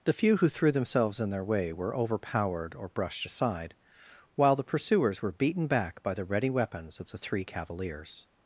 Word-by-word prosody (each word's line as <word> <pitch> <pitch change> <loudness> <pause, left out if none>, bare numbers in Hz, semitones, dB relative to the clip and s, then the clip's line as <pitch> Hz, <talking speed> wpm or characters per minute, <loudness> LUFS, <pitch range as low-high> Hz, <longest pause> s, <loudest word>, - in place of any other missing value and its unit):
The 160 - +4
few 220 +4 +4
who 175 -4 +5
threw 155 +1 +3
themselves 120 -6 +2
in 110 -3 -1
their 100 -1 -4
way 95 -5 -1
were 90 +7 -5
overpowered 105 -8 -2
or - - -11
brushed - - -3
aside, 80 -1 -1 0.6
while 140 -1 +6
the 140 - -3
pursuers 150 - +2
were 105 - -2
beaten 155 - 0
back 115 - 0
by 100 - -3
the 95 - -5
ready 100 +8 0
weapons 110 -11 -2
of - - -12
the - - -11
three 95 -3 -4
cavaliers. 85 -3 -9
105 Hz, 190 wpm, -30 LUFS, 90-140 Hz, 0.6 s, while